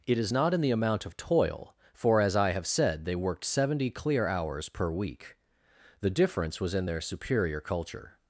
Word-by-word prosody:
It 125 Hz, -2 st, +3 dB
is 115 Hz, 0 st, 0 dB
not 155 Hz, +8 st, +3 dB
in 180 Hz, -, +2 dB
the 140 Hz, -4 st, +3 dB
amount 110 Hz, -2 st, +1 dB
of -, -, -13 dB
toil; -, -, 0 dB, 0.2 s
for, 110 Hz, -2 st, +4 dB
as 100 Hz, -1 st, +2 dB
I 100 Hz, -2 st, +4 dB
have 90 Hz, -3 st, -3 dB
said, 80 Hz, 0 st, +2 dB
they 90 Hz, +1 st, -2 dB
worked 90 Hz, -2 st, -3 dB
seventy 140 Hz, -1 st, +1 dB
clear 135 Hz, -2 st, 0 dB
hours 80 Hz, -6 st, -3 dB
per 85 Hz, -3 st, -3 dB
week. 95 Hz, +3 st, -7 dB, 0.6 s
The 100 Hz, -, +2 dB
difference 95 Hz, -, +1 dB
was 95 Hz, -3 st, -2 dB
in 95 Hz, -2 st, -1 dB
their 85 Hz, -2 st, -3 dB
superior 80 Hz, -1 st, -2 dB
culture. 85 Hz, -3 st, -7 dB
100 Hz, 195 wpm, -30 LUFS, 85-120 Hz, 0.6 s, for